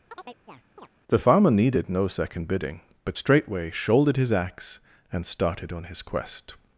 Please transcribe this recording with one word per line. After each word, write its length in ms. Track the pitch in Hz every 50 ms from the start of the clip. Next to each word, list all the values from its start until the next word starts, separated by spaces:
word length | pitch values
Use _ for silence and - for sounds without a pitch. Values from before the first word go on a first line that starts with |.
| _ _ 466 440 370 247 330 _ _ - 156 123 _ _ _ - - - _ _ _ -
The 120 | 123 107
farmer 320 | - 120 139 196 208 170
needed 360 | 113 101 110 131 120 82 85 -
no 200 | 90 92 98 92
second 400 | - - 80 - - 90 85 80
bidding, 320 | 92 92 - 71 78 78 _ _ _ _ _
but 120 | 98 92
straightway 580 | - - - 135 151 - - 104 90 85 80
shouldered 440 | - - - - 107 135 147 147 131
his 160 | 127 131 120
axe, 480 | 110 92 87 95 - - - - - - _ _ _ _ _ _
and 140 | - 90 82
started 480 | - - - 95 85 87 - - 82 87
on 100 | 85 85
his 180 | 87 90 -
quest. 540 | - - - 69 - - - - _ - - _ _ _ _